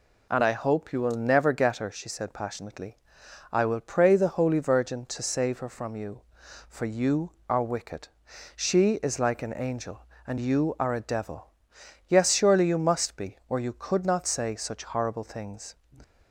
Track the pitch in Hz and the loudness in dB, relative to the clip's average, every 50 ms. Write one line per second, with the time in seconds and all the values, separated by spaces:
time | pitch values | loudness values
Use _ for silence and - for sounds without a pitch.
0 | _ _ _ _ _ _ 123 127 117 113 113 113 - 139 147 165 - - - 127 | _ _ _ _ _ _ 0 2 2 2 0 0 2 2 2 2 0 -4 -4 -2
1 | 120 120 117 117 113 120 131 143 139 156 131 - 135 120 113 - 110 98 - - | -2 -2 -2 -2 2 4 4 6 6 4 2 4 2 2 2 -2 -8 -8 -8 -12
2 | - 117 - - 110 101 _ - 107 101 - - 101 104 - - 90 107 - _ | -12 -12 -8 -8 -8 -8 _ -8 -8 -8 -8 -10 -14 -14 -12 -12 -14 -14 -14 _
3 | _ _ _ - - - - - - - - 117 117 113 113 113 _ - - 170 | _ _ _ -20 -20 -20 -20 -20 -14 -4 0 0 0 0 -2 -4 _ -4 4 6
4 | 175 185 196 190 190 170 - - 165 160 160 156 143 - 131 127 123 - 131 123 | 6 8 8 6 4 0 2 2 2 2 2 0 2 2 2 2 2 -2 -8 -10
5 | 123 - - - - - - 135 127 127 123 - 131 120 - - 120 113 110 107 | -8 -10 -10 -8 -6 -4 -2 0 0 -2 -2 -6 -8 -14 -10 -10 -10 -8 -8 -8
6 | 107 101 101 127 _ _ _ - - - - - - - - - 120 113 107 113 | -8 -10 -10 -14 _ _ _ -20 -20 -20 -20 -20 -20 -20 -8 -6 -6 -4 -2 0
7 | 123 135 143 151 165 175 _ _ _ - 120 123 120 113 120 113 - - - 85 | 2 2 2 0 -2 -6 _ _ _ -2 0 0 0 0 -4 -6 -6 -10 -14 -14
8 | - _ _ _ _ - - - - - - - - - - 180 190 208 220 - | -14 _ _ _ _ -20 -20 -20 -20 -20 -10 -6 -4 2 4 6 6 6 2 0
9 | - 143 123 - 123 120 120 - 127 113 - - 127 127 123 120 - - 87 - | -2 -4 0 0 0 0 0 -2 -8 -8 -6 -6 -4 -6 -6 -6 -10 -12 -14 -16
10 | - _ - - - - 127 123 120 127 135 143 151 160 - - 139 127 120 117 | -20 _ -20 -18 -10 -6 -6 -4 0 0 2 2 2 0 -2 -2 -2 -2 -2 -4
11 | 110 - 120 110 107 - 80 76 - _ _ _ _ _ _ - - - - _ | -4 -4 -4 -4 -4 -6 -12 -14 -14 _ _ _ _ _ _ -20 -20 -20 -20 _
12 | _ _ 175 185 175 - - - 214 202 196 190 180 170 170 165 160 165 170 - | _ _ 4 4 6 6 2 4 6 6 6 6 4 2 2 2 2 2 2 2
13 | - - - - 101 95 - _ _ _ 127 127 120 120 117 - - - 190 190 | -2 -6 -6 -10 -10 -10 -10 _ _ _ -4 -2 -2 -4 -6 -8 -4 -2 -2 0
14 | 180 185 180 180 - - - - 117 113 107 - - - 113 - - - - 117 | 2 0 -2 0 -2 -4 -4 -2 -2 -4 -4 -6 -8 -8 -8 -10 -10 -4 -2 0
15 | 117 113 110 113 107 - - 117 104 101 98 101 - - - _ _ _ 135 131 | 0 0 -2 -6 -10 -8 -10 -10 -10 -10 -12 -14 -16 -18 -20 _ _ _ -20 -20
16 | - _ _ _ _ _ | -20 _ _ _ _ _